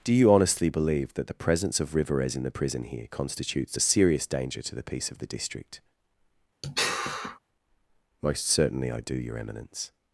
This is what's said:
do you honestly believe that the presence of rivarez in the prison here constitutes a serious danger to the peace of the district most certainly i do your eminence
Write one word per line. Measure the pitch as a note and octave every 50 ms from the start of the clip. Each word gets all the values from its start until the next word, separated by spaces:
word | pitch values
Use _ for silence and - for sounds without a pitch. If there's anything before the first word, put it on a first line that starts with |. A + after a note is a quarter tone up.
| _
do | A#2+ A#2+
you | B2 B2+ G#2+ G2+
honestly | G2 F#2+ E2+ - - F2 E2
believe | D2+ D#2+ D#2 D#2 D#2 C#2+ C2+ - -
that | - -
the | - -
presence | _ - - E2+ E2 G2+ - - -
of | D#2 C2+ D#2
rivarez | D#2 D2+ - D2 C2+ C2 C2 B1+
in | C2+
the | B1+
prison | C2 - - C#2+ C2+ B1+ B1+ A#1
here | A#1+ B1+ A#1 A1+ -
constitutes | - - C#2 C#2 - - - - - C#2 B1+ - -
a | C#2
serious | - - - G#2+ F#2+ F2 D#2 C#2 -
danger | - D2 C2+ C2 C2+ - B1
to | - - -
the | A#1+ -
peace | - - B1+ - -
of | -
the | - -
district | - - - - - - - - _ - - _ _ _ _ _ _ _ _ _ _ _ _ _ _ _ _ - - - - - - - - - - - - - - - - _ _ _ _ _ _ _ _ _ _ _ _ _ _ _ _
most | - D2 D2 - -
certainly | - - - D2+ B1+ - C2 C2 B1
i | A#1+ A1+
do | A1+ - C2+
your | B1+ A#1+ A1+ A1
eminence | A1+ A1 A1 G#1+ G#1+ A1 - - - - - _ _ _ _